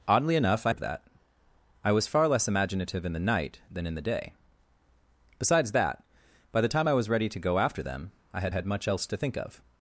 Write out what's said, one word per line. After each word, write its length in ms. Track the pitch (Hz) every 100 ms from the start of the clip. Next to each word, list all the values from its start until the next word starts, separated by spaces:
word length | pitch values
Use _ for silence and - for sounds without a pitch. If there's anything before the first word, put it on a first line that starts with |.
| -
Oddly 280 | 110 151
enough 300 | 165 104 110
I 80 | 113
of 120 | -
that. 220 | - - _ _ _ _ _ _ _ _
I 100 | 104
was 140 | 107 -
far 220 | 151 156
less 180 | 127 -
imaginative 580 | 98 98 95 90 92
in 80 | 87
the 60 | 82
night 420 | 95 107 69 - _
than 160 | 90 85
in 80 |
the 80 | 78
day. 320 | 76 104 - _ _ _ _ _ _ _ _ _ _ _
Besides 340 | - 165 120
that, 300 | 120 85 - _ _ _ _ _
by 80 | 113
the 80 | 113
time 200 | 156 160
I 60 |
was 160 | 135 107
ready 200 | 113 110
to 100 | 92
go 200 | 90 92
after 220 | 123 -
them 300 | 67 65 87 _ _
I 80 | 90
had 140 | 92
had 140 | 90 92
much 220 | 101 -
else 180 | 98 -
to 100 | 104
think 180 | 139 -
of. 260 | - - _ _